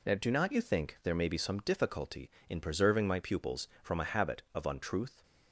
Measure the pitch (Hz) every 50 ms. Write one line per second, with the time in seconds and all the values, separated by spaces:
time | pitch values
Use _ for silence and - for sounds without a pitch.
0 | _ 98 101 101 - 117 123 143 175 202 294 233 226 - - 85 76 - - -
1 | _ 90 85 85 85 82 80 80 - - 95 101 - - 190 - - - - -
2 | 69 - - 71 65 - _ - - - - 82 - 82 78 85 98 101 104 110
3 | 104 98 92 92 - - 101 - - 64 64 - - - - - - - 85 82
4 | 78 - - 107 98 73 64 - - _ - 82 78 76 71 - - - - 95
5 | 120 127 - - - _ _ _ _ _